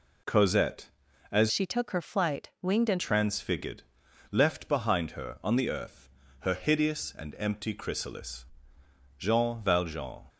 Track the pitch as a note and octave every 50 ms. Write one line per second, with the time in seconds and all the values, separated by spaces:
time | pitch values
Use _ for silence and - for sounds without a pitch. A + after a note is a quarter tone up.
0 | _ _ _ _ _ - - A2 G#2 F#2 G2 G#2 E2+ C2 - - - - _ _
1 | _ _ _ _ _ - G2+ G#2+ A2 A2 - - G3 - - A#3+ A#3+ - - F3+
2 | - - - G3+ F3+ D#3+ C#3+ - - - _ _ - F3+ G3 A3+ A#3 A3 F#3+ F3+
3 | - - G#2+ G#2+ G#2+ G#2 - - - - F2+ D#2 - C2+ - - - _ _ _
4 | _ _ _ - - - - A2 C#3+ D#3 D3+ - - - D3 B2+ G#2+ A2+ G2 F2
5 | E2+ D#2 - - C2 A#1+ A#1+ - - F#2+ A#2 B2+ C3 D2+ D2 C#2 - - - -
6 | - - - _ - - - - - F#2+ F2+ - - D3+ D#3 D3 D3+ D#3 D3+ D3
7 | - - - - D2+ D2+ C#2+ - G#2 G#2+ G2+ - - A2+ G#2 - - - D#2 -
8 | - C2+ A1 - - - - - - - - - - - - - - - - _
9 | - - - _ - G2 A2+ A#2 A#2+ A#2 A#2 A2+ G#2 G2+ F2 F2+ F2+ E2 D2+ D#2
10 | C2+ B1+ G#1 G#1 - - _